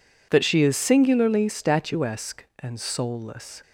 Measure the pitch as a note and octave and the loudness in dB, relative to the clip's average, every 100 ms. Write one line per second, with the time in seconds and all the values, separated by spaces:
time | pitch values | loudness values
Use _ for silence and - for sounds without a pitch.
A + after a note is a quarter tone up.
0 | _ _ _ D3+ - E3 D3 C3+ - C4+ | _ _ _ 2 2 2 2 0 2 4
1 | C4 B3+ A3+ G#3+ G#3+ - - D3+ - E3 | 6 4 2 2 -2 -2 0 0 0 -4
2 | B2 A2 - - _ - B2 A#2 - - | -4 -6 -10 -14 _ -12 -10 -8 -8 -6
3 | A#2+ A#2+ A2+ A#2+ - - _ | -6 -6 -10 -14 -16 -20 _